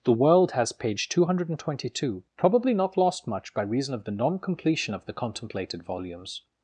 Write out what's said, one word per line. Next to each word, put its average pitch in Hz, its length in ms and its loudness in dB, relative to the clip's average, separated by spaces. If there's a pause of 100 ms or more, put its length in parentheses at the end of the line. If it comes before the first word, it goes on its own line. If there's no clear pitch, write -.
The 123 100 6
world 160 400 6
has 120 180 0
(page - 380 -4
two 175 160 4
hundred 170 340 0
twenty - 400 -6
two) 107 260 -4 (140)
probably 233 360 4
not 190 220 0
lost 180 320 0
much - 260 -6
by 107 100 -2
reason 131 300 -2
of 104 120 -8
the 104 100 -4
non 151 240 0
completion 160 540 -2
of 87 100 -8
the - 80 -10
contemplated 98 720 -6
volumes. 92 580 -10 (220)